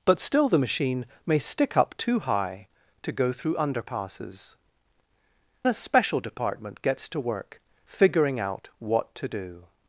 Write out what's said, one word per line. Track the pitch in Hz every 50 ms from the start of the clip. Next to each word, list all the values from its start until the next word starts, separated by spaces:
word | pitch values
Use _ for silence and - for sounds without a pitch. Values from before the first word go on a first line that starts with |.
| _
But | - 185 -
still | - - - 294 302 254
the | 190 151
machine | 131 - - - 151 131 127 127 123 - - _ _
may | - 156
stick | 151 - - - - 294 - -
up | 151 - - -
too | - - - 247 220
high | - 131 110 101 98 92 92 101 104 _ _ _ _ _ _ _ -
to | -
go | 117 - 127 123
through | 127 - - 156 165
underpasses. | - 151 143 127 120 110 - 131 110 98 95 - - - 92 95 95 - - - _ _ _ _ _ _ _ _ _ _ _ _ _ _ _ _ _ _ _ _ _ -
A | 254
special | 220 - - - - 254 208 - - 131
department | - 110 _ - 123 104 101 - 107 104 107 -
gets | - 131 135 - - -
to | - 156
work | 120 120 110 98 - _ - - _ _ _ _ _
figuring | _ - - 196 180 147 170 151 143 135 120
out | 101 98 98 - - - _ _
what | 117 107 113 113 - _ _
to | - - 123
do. | 120 104 95 90 87 87 87 _ _ _ _